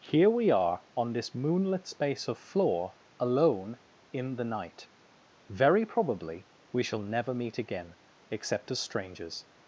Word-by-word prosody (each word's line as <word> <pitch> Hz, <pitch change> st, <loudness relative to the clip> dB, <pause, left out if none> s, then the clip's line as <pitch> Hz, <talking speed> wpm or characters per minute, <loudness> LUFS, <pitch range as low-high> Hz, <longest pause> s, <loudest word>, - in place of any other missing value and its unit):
here 175 Hz, +8 st, +7 dB
we 230 Hz, -3 st, +4 dB
are 85 Hz, +1 st, +4 dB
on 120 Hz, -1 st, 0 dB
this 115 Hz, -1 st, -4 dB
moonlit 185 Hz, +7 st, +1 dB
space 140 Hz, -3 st, -2 dB
of 120 Hz, -, -2 dB
floor, 95 Hz, -, 0 dB, 0.2 s
alone, 125 Hz, -4 st, +3 dB, 0.3 s
in 130 Hz, -1 st, -4 dB
the 120 Hz, -, -3 dB
night. 110 Hz, -2 st, -6 dB, 0.6 s
Very 140 Hz, -, +6 dB
probably 90 Hz, -, -2 dB, 0.2 s
we 125 Hz, 0 st, +1 dB
shall 110 Hz, -, -2 dB
never 120 Hz, +5 st, -2 dB
meet 120 Hz, -1 st, -5 dB
again, 85 Hz, -7 st, -6 dB, 0.3 s
except -, -, -3 dB
as -, -, -1 dB
strangers. 90 Hz, -3 st, -5 dB
120 Hz, 145 wpm, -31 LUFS, 100-150 Hz, 0.6 s, here